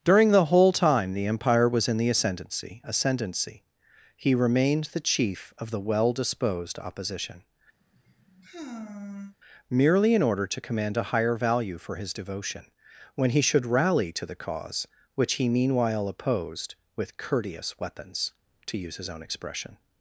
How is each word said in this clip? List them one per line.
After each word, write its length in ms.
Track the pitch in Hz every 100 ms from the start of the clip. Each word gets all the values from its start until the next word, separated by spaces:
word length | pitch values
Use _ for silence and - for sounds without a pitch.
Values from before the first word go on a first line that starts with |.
During 280 | - 202 220
the 140 | 202
whole 260 | 151 180 190
time 420 | 185 165 127 95
the 140 | 98 101
Empire 420 | 110 131 117 120
was 180 | 120 110
in 100 | 110
the 120 | 117
ascendancy 720 | 117 107 90 - - 90 110
ascendancy 760 | - - 139 127 98 - - - _ _ _ _ _ _
he 160 | 135
remained 520 | 127 123 123 135 151
the 220 | 151 165 -
chief 460 | - 110 90 - -
of 100 | 113
the 100 | 107
well 320 | 101 107 117
disposed 680 | 123 123 - 117 90 87 -
Opposition, 640 | 95 - 92 92 - 90 _ _ _ _ _ _ _ _ _ _ - 349 277 233 214 202 202 202 202 _ - - _
merely 440 | 127 143 190 214
in 80 | 226
order 240 | 135 98 98
to 160 | -
command 360 | - 113 107 107
a 120 | 101
higher 280 | 117 117 117
value 400 | 120 120 107 87
for 180 | - 87
his 160 | 98
devotion 580 | - 95 98 - - - _ - - - -
when 140 | 127
he 120 | 139
should 240 | 131 139 123
rally 460 | 120 175 165 87
to 140 | - 87
the 160 | 90
cause 440 | - 80 82 - - _ _ -
which 180 | 123
he 140 | - 123
meanwhile 600 | 123 131 127 117 110 98
opposed 680 | 92 139 110 82 82 - - _ -
with 180 | 98 -
"courteous 640 | - 135 101 82 - -
weapons," 540 | 87 - 92 92 - _ _ _ -
to 120 | 104
use 200 | 85 -
his 100 | 92
own 140 | 80
expression. 560 | 80 - 78 - - - _ _